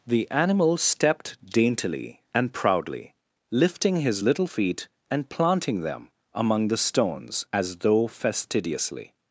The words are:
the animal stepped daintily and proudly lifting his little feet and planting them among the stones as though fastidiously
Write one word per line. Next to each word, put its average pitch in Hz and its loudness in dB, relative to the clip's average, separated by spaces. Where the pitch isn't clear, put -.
the 117 0
animal 170 2
stepped - 0
daintily 92 0
and 123 0
proudly 82 -2
lifting 180 2
his 117 0
little 139 2
feet 92 -2
and 139 -4
planting 165 0
them 67 -6
among 110 2
the 110 0
stones 73 -2
as 92 -2
though 110 4
fastidiously 85 -4